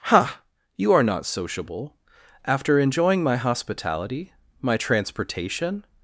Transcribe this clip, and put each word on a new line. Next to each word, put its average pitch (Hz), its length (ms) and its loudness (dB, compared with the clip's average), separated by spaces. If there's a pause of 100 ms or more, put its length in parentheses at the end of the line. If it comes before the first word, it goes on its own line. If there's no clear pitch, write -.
"Ha! 165 360 4 (360)
You 202 160 2
are 151 100 6
not 95 220 0
sociable, 92 680 -8 (500)
after 139 340 2
enjoying 170 440 2
my 127 140 0
hospitality, 117 960 -4 (280)
my 120 160 0
transportation? 110 1080 -4 (180)